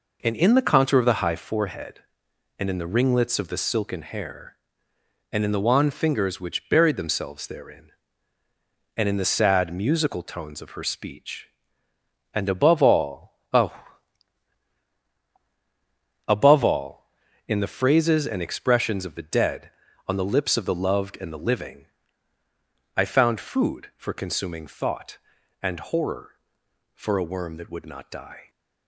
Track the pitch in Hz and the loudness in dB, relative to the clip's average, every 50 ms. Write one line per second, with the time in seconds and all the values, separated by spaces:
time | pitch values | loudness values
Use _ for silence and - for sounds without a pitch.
0 | _ _ _ _ - 113 113 107 165 196 240 262 254 - - 135 135 - - 131 | _ _ _ _ -2 -2 0 4 4 4 4 4 4 4 4 4 4 6 4 4
1 | 117 123 110 - - 87 85 85 - - - 107 104 92 - - - - - - | 4 4 2 2 0 -2 -2 -2 -6 -4 -2 -2 -2 -2 -4 -10 -12 -12 -14 -20
2 | _ _ _ _ _ _ _ _ _ _ _ - 98 98 92 90 85 85 95 120 | _ _ _ _ _ _ _ _ _ _ _ -4 -2 -2 -2 -2 -2 0 2 2
3 | 127 131 123 123 120 - - - 95 82 87 82 - - - 113 101 - 95 82 | 4 4 4 2 2 0 -2 -6 -4 -4 -6 -6 -4 -2 -2 -2 -2 -2 -8 -8
4 | 76 - - 107 90 76 73 71 73 - _ _ _ _ _ _ _ _ _ _ | -8 -10 -8 -8 -8 -8 -12 -14 -18 -20 _ _ _ _ _ _ _ _ _ _
5 | _ _ _ _ _ _ - 104 107 104 104 101 101 113 127 139 147 147 - - | _ _ _ _ _ _ -2 -2 0 0 0 0 2 4 4 4 2 0 -2 -2
6 | - 160 143 110 98 95 90 - 92 87 - - _ _ - 156 170 160 131 104 | -2 0 0 0 -2 -2 -4 -6 -10 -8 -8 -8 _ _ 2 4 4 4 2 -2
7 | 82 82 - - 76 71 73 - - - 80 73 71 71 73 78 78 78 _ _ | -4 -4 -4 -4 -6 -8 -10 -14 -12 -12 -12 -12 -12 -16 -18 -20 -20 _ _ _
8 | _ _ _ _ _ _ _ _ _ _ _ _ _ _ _ _ _ _ _ - | _ _ _ _ _ _ _ _ _ _ _ _ _ _ _ _ _ _ _ -2
9 | 107 101 101 98 92 - - - 110 98 98 92 92 85 85 90 101 123 160 160 | 0 0 0 0 -2 -2 0 2 2 4 4 2 0 -2 -4 -4 -2 -2 0 0
10 | 160 147 - 110 - - - 87 78 76 76 - 82 - - 85 78 - - _ | 0 -2 -4 -6 -10 -8 -10 -10 -10 -10 -12 -14 -16 -14 -12 -8 -8 -8 -8 _
11 | - 87 69 62 _ - - - - _ _ _ _ _ _ _ _ _ _ _ | -10 -12 -12 -12 _ -14 -14 -14 -16 _ _ _ _ _ _ _ _ _ _ _
12 | _ _ _ _ _ _ _ 107 101 98 95 92 131 156 170 151 147 123 101 85 | _ _ _ _ _ _ _ -2 -2 -2 0 4 4 4 6 6 6 6 6 4
13 | 76 71 69 - - _ _ _ _ _ - 123 110 90 - - - - _ _ | 2 -2 -6 -12 -18 _ _ _ _ _ 2 2 2 2 -2 -14 -20 -20 _ _
14 | _ _ _ _ _ _ _ _ _ _ _ _ _ _ _ _ _ _ _ _ | _ _ _ _ _ _ _ _ _ _ _ _ _ _ _ _ _ _ _ _
15 | _ _ _ _ _ _ _ _ _ _ _ _ _ _ _ _ _ _ _ _ | _ _ _ _ _ _ _ _ _ _ _ _ _ _ _ _ _ _ _ _
16 | _ _ _ _ _ - 107 104 139 139 151 143 120 101 80 71 69 69 - _ | _ _ _ _ _ 0 2 6 8 8 8 8 6 2 2 2 -2 -8 -14 _
17 | _ _ _ _ _ _ _ _ _ - 110 101 101 98 - - 127 127 151 165 | _ _ _ _ _ _ _ _ _ -2 -2 0 0 -4 -2 0 2 4 4 4
18 | 156 165 160 156 147 117 110 92 85 - - - _ 127 123 120 - - 104 98 | 4 4 2 2 0 -2 -4 -4 -4 -4 -6 -4 _ 2 2 4 2 -2 -2 -4
19 | 90 87 76 - 80 _ - 120 107 80 69 67 - - _ _ _ _ _ _ | -4 -6 -10 -10 -12 _ 0 2 2 2 -2 -6 -14 -20 _ _ _ _ _ _
20 | _ - 95 98 92 101 104 143 143 - - 117 92 95 90 85 95 92 98 101 | _ -4 -2 -2 -2 0 0 0 0 0 -4 -2 -2 -2 -4 -2 0 0 0 0
21 | 98 95 - - 95 85 78 73 78 110 127 98 78 60 - 69 - _ _ _ | -2 -4 -10 -12 -10 -10 -10 -6 -2 -2 -2 -2 -6 -14 -14 -18 -20 _ _ _
22 | _ _ _ _ _ _ _ _ _ _ _ _ _ _ _ _ _ _ _ 104 | _ _ _ _ _ _ _ _ _ _ _ _ _ _ _ _ _ _ _ -2
23 | 98 - - 135 123 117 113 104 - - - 269 220 101 67 64 - - _ _ | -2 2 4 4 4 4 2 -2 -8 -6 -2 0 0 0 -2 -6 -14 -20 _ _
24 | - 104 92 - 98 90 - - - 90 85 80 78 - - - 139 123 - - | -8 -8 -6 -6 -6 -6 -6 -6 -6 -6 -8 -8 -10 -14 -10 -6 -4 -4 -4 -6
25 | - - - _ _ _ _ _ _ _ _ _ - 92 90 87 - - - 165 | -10 -20 -20 _ _ _ _ _ _ _ _ _ -6 -6 -6 -6 -6 -4 -2 -2
26 | 160 107 69 - - - _ _ _ _ _ _ _ _ _ _ _ _ _ _ | -2 -2 -6 -8 -12 -20 _ _ _ _ _ _ _ _ _ _ _ _ _ _
27 | - - 101 95 90 82 92 92 87 82 80 80 85 - 85 85 - 82 73 67 | -4 -2 -2 -2 -2 -4 -4 -6 -6 -6 -8 -10 -12 -10 -10 -10 -10 -10 -14 -14
28 | 67 _ - 76 67 73 - - - _ _ _ _ _ _ _ _ | -14 _ -14 -14 -14 -14 -18 -20 -20 _ _ _ _ _ _ _ _